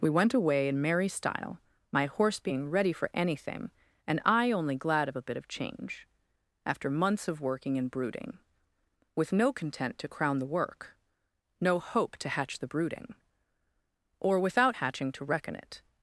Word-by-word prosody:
We - - +4
went 180 - +5
away 145 - +4
in 140 0 0
merry 170 +5 +3
style; 190 - -4 0.3
my 140 0 +3
horse 215 +8 +2
being 135 +2 -3
ready 190 +2 +3
for 165 - -3
anything, 170 -6 -2 0.4
and 155 +1 +1
I 235 +2 +6
only 160 -10 0
glad 155 +1 +2
of 135 - -6
a 130 - -4
bit - - -6
of - - -10
change, 65 - -8 0.6
after - - -2
months 190 +9 +1
of 165 -4 -3
working 135 0 -2
and 125 -1 -2
brooding; 125 -4 -6 0.8
with 160 0 0
no 235 +8 +4
content 145 - -5
to - - -6
crown 145 -2 0
the 130 +2 -5
work; 175 +1 -3 0.6
no 180 -1 +4
hope 225 +7 -1
to - - -5
hatch 140 -3 -2
the 135 - -7
brooding; 155 +4 -4 1.1
or 190 -1 +3
without 245 +7 +5
hatching 135 0 -2
to 140 - -10
reckon 150 +2 -2
it. - - -15
155 Hz, 170 wpm, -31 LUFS, 135-190 Hz, 1.1 s, I